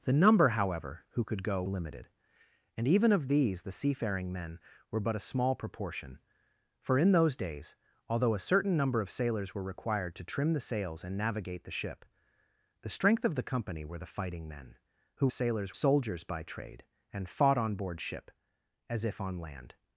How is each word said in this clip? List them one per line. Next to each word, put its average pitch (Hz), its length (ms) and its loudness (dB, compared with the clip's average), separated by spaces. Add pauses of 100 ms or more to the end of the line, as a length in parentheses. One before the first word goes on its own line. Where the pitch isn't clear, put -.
The 127 100 2
number, 170 360 8
however, 90 600 -2
who 120 140 0
could 101 200 -2
go 98 240 0
limited, 80 400 -4 (720)
and 117 100 0
even 202 240 4
of 160 160 2
these 123 360 2
the 95 100 -8
seafaring 101 580 -2
men 82 300 -8 (300)
were 107 100 0
but 107 160 -2
a - 120 -4
small 127 280 0
proportion; 87 640 -8 (580)
for 131 180 2
in 175 140 6
those 165 240 6
days, 76 400 -6 (340)
although 117 240 2
a 98 160 -2
certain 190 280 4
number 131 240 2
of 98 100 -4
sailors 113 420 -2
were 98 100 -4
required 95 520 -2
to 90 100 -10
trim 151 280 0
the 147 80 0
sails 95 420 -4
and 95 140 -6
navigate 98 480 -4
the 92 60 -12
ship, - 340 -8 (760)
the 110 60 -8
strength 214 360 2
of 175 100 2
the 127 80 0
company 92 400 -4
were 80 160 -8
the 80 80 -8
fighting 87 400 -6
men, 69 300 -14 (380)
who 135 160 2
sailors 110 420 -2
soldiers 131 520 2
by 80 200 -6
trade, 57 400 -12 (280)
and 95 160 -6
fought 139 300 4
on 110 180 0
board 92 240 -4
ship - 300 -8 (600)
as 113 140 -2
if 110 160 -4
on 92 200 -4
land. 71 340 -12 (240)